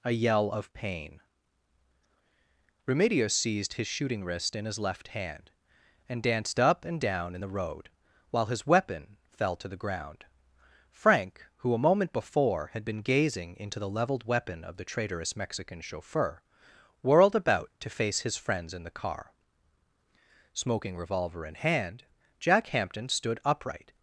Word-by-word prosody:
A 120 - -1
yell 110 -3 +3
of 105 0 -6
pain. 85 -9 -8 1.7
Remedios 145 - +4
seized 105 -3 +1
his 115 - -3
shooting 120 -3 -3
wrist 85 +4 -2
in 105 0 -6
his 110 -1 -4
left 95 -3 -4
hand - - -8 0.6
and 120 -2 -5
danced 115 -2 +1
up 175 +8 +6
and 170 -1 -5
down 90 - -2
in 90 - -9
the 100 - -7
road, 95 -1 -6 0.4
while 115 -2 +1
his 115 -4 -3
weapon 170 - +3 0.2
fell - - -1
to - - -11
the - - -10
ground. - - -7 0.7
Frank, - - +4
who 120 -1 0
a 115 - 0
moment 190 -3 +5
before 145 -2 +1
had 110 -1 -6
been 110 -2 -5
gazing 110 - +1
into 105 0 -8
the 100 - -4
leveled 120 +4 -2
weapon 110 -8 -2
of 80 +3 -13
the 90 - -10
traitorous 95 -8 -4
Mexican - - -8
chauffeur, - - -4 0.6
whirled 175 - +8
about 220 - +3
to - - -8
face 105 -3 0
his - - -2
friends 85 -2 -3
in 90 -2 -11
the 85 - -11
car. - - -8 1.2
Smoking 105 -6 -2
revolver 85 -2 -4
in 75 0 -12
hand, 155 -6 0 0.3
Jack - - +5
Hampton 110 +5 -2
stood 115 -3 0
upright 145 +1 -2
110 Hz, 155 wpm, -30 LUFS, 95-125 Hz, 1.7 s, whirled